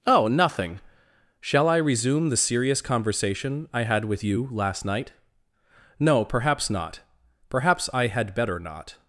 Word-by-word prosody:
'Oh, 110 - +6
nothing. 110 - +1 0.6
Shall 145 +3 +3
I 165 - +4
resume 145 +1 +1
the 120 - -1
serious 130 +4 +2
conversation 115 +4 -2
I 120 -1 0
had 110 -1 0
with 105 0 -4
you 105 +5 -1
last 100 -3 -3
night? 100 0 -4 0.9
No, 150 -7 +4
perhaps 140 +6 0
not; - - -6 0.5
perhaps 180 +7 +2
I 125 -1 +1
had 110 -5 -3
better 95 -7 -2
not. 80 -2 -14
120 Hz, 145 wpm, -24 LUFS, 105-140 Hz, 0.9 s, Oh